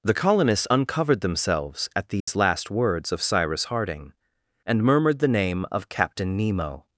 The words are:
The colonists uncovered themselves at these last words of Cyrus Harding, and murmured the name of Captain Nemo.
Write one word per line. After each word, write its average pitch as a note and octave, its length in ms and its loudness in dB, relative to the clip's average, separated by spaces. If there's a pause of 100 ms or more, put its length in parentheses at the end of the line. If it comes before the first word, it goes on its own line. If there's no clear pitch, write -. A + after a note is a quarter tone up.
The G#2+ 120 2
colonists E3+ 540 2
uncovered C#3 500 2
themselves D#2+ 720 -2
at G2 140 -4
these - 260 -4
last F#2+ 380 0
words G2+ 400 -2
of E2+ 100 -4
Cyrus D#2+ 440 -2
Harding, D#2+ 480 -6 (520)
and A2 160 2
murmured D3 380 4
the D3 80 2
name F#2 460 2
of G2 160 -4
Captain F#2+ 480 -2
Nemo. F2+ 480 -2 (120)